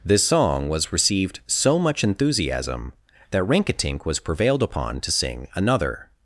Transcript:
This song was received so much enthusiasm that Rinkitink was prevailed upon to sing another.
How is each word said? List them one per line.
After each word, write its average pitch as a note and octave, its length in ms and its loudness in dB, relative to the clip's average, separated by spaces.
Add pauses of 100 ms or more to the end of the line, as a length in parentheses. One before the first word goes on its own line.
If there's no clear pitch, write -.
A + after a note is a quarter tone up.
This G2 200 4
song D2+ 440 2
was D#2+ 240 -2
received F#2+ 540 0
so - 320 2
much E3 260 0
enthusiasm C2 920 -2 (360)
that F#2+ 140 0
Rinkitink F#2 600 0
was D#2 140 -2
prevailed A#2+ 440 0
upon B1+ 380 -4
to - 100 -6
sing B1 440 -4
another. F#2+ 560 0 (140)